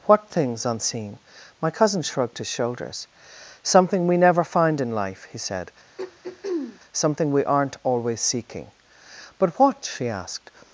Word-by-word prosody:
"What 210 0 +5
things 130 - -2
unseen?" 115 -3 -3 0.4
My 160 - +1
cousin 205 +1 +2
shrugged 130 -5 -3
his - - -7
shoulders. 120 -1 -5 0.6
"Something 185 -1 +5
we 175 0 +4
never 175 -1 +6
find 160 -4 +2
in 120 -3 -3
life," 95 -3 -5
he - - -13
said. - - -6 1.2
"Something 155 -1 0
we 140 0 +3
aren't 140 -2 +1
always 120 -3 -1
seeking." 120 -2 -2 0.7
"But 190 -3 +1
what?" 275 0 +4
she 125 -4 -5
asked. 95 -5 -8
140 Hz, 140 wpm, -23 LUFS, 120-175 Hz, 1.2 s, never